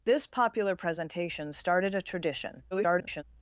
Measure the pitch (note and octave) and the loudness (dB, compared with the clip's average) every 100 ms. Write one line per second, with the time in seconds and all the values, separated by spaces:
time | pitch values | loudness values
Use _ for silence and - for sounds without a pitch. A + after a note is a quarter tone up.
0 | - C#4+ - - A#3 A3+ G3+ F3+ F3 E3 | 4 2 2 2 2 2 0 0 -2 -2
1 | D#3+ F3 F3 - D3+ D3 - F3+ G3 G3 | -4 -4 -4 -4 -4 -2 2 2 2 -2
2 | - F3+ E3 C3+ - - - F#3 F3 F3+ | -4 -2 -2 -2 -8 -12 -6 0 2 2
3 | F3+ D#3 D3 - | 0 -10 -12 -20